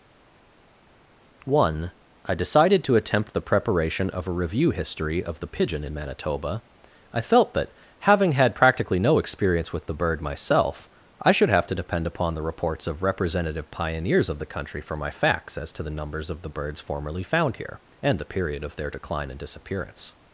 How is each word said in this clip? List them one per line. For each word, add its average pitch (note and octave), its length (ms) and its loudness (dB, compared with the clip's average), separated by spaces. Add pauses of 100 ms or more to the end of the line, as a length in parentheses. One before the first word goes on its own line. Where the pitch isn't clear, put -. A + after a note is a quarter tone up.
(1400)
One F2 460 2 (320)
I F#2+ 120 0
decided D#3 480 4
to B2+ 120 4
attempt G#2+ 380 2
the G2 80 0
preparation F#2+ 720 2
of F2+ 160 -6
a F#2 40 -4
review F2 380 0
history E2 540 -2
of E2+ 160 -8
the E2 80 -8
pigeon E2 360 -4
in D2 120 -8
Manitoba, D2 680 -6 (500)
I A#2 100 -2
felt - 340 2
that, - 160 0 (300)
having G3 320 4
had B2+ 200 4
practically A#2 460 4
no B2+ 180 4
experience E2+ 560 0
with D#2+ 140 -6
the D#2+ 80 -4
bird E2 260 -2
myself, - 680 0 (360)
I E3 80 6
should - 180 4
have F2+ 180 4
to F#2 80 -2
depend E2+ 320 -2
upon E2 280 0
the D#2 80 -4
reports D#2+ 440 -4
of E2 160 -4
representative E2+ 680 0
pioneers E2+ 580 0
of D2+ 100 -4
the D2+ 80 -8
country D2 360 -8
for D#2 160 -6
my C#2+ 120 -4
facts - 460 -2
as D2+ 160 -6
to - 100 -10
the D#2 80 -6
numbers D2+ 400 -6
of E2 120 -8
the E2 80 -8
birds D2 320 -8
formerly D2+ 420 -6
found D#3 320 0
here, - 240 -12 (220)
and C#3 160 2
the - 80 -6
period D2+ 380 -2
of D2 120 -8
their D2 140 -4
decline C#2+ 400 -6
and C2+ 100 -12
disappearance. - 720 -8 (220)